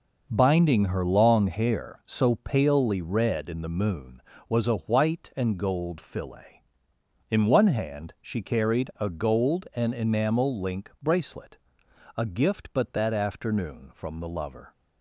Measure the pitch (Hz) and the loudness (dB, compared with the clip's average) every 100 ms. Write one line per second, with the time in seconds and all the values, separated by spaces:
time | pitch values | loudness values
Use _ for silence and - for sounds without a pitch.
0 | _ _ _ 110 131 160 165 113 101 92 | _ _ _ 2 4 6 4 4 2 0
1 | 90 98 113 113 98 95 117 98 62 - | 2 4 6 6 2 0 0 -2 -6 -16
2 | - - 127 117 - 139 143 143 123 95 | -18 0 0 0 -2 0 4 2 2 0
3 | 82 104 117 80 76 82 82 85 104 82 | -2 0 0 0 -4 -6 -4 0 0 -2
4 | 65 64 _ - - 113 110 107 - 120 | -8 -20 _ -20 -2 -2 0 -2 0 2
5 | 160 165 - - 120 95 98 92 87 82 | 2 -2 -8 -2 -2 0 -2 -2 -4 -8
6 | - 98 73 - - _ _ _ _ _ | -8 -8 -8 -12 -20 _ _ _ _ _
7 | _ _ _ 110 107 151 214 120 80 71 | _ _ _ 0 4 6 4 2 -4 -10
8 | 82 - - 120 - 117 110 120 131 - | -14 -16 -10 -10 -2 -2 0 0 -2 -4
9 | 104 80 113 113 127 180 - - 117 120 | -6 -2 0 2 0 -2 -6 -4 -4 -2
10 | 113 107 110 117 139 120 92 92 - _ | 0 0 0 0 -2 -2 -4 -6 -10 _
11 | 147 180 - - - - _ _ _ _ | -2 -2 -4 -14 -18 -20 _ _ _ _
12 | - - 113 87 156 202 - 135 117 - | -12 -6 -6 0 -2 -2 -6 -4 -4 -2
13 | 110 110 104 - 117 107 82 69 67 - | -2 0 -2 -4 -2 -2 -4 -10 -20 -12
14 | 82 80 85 85 73 62 - _ _ _ | -10 -8 -6 -6 -8 -10 -20 _ _ _